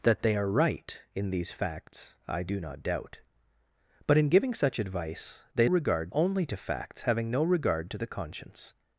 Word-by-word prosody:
That 115 -2 +4
they 110 -2 +4
are 100 -1 +1
right 155 +10 +1
in 100 0 -2
these 90 -2 -1
facts - - -6
I 85 - -2
do 100 +3 -3
not 75 -5 -9
doubt; - - -4 0.9
but 145 - +7
in 150 -1 +5
giving 225 - +5
such 140 - +2
advice 90 -6 -4
they 115 - +5
regard 105 - +2
only 185 +4 +2
to 105 -10 -5
facts, - - -5
having 115 -1 +1
no 130 +5 +2
regard 155 - +2
to - - -6
the - - -3
conscience. - - -7
115 Hz, 180 wpm, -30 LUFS, 90-155 Hz, 0.9 s, but